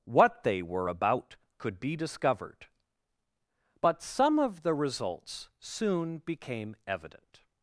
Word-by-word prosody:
What 235 - +6
they 95 - +2
were 90 +1 -2
about 90 -1 0 0.2
could 95 - -6
be 140 - -3
discovered, 160 -2 -2 1.1
but 170 0 +4
some 300 +3 +4
of 220 - 0
the 165 -1 +2
results 145 -5 -4
soon 170 -6 -2
became 125 -9 -7
evident. 90 -5 -8
160 Hz, 120 wpm, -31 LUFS, 105-175 Hz, 1.1 s, What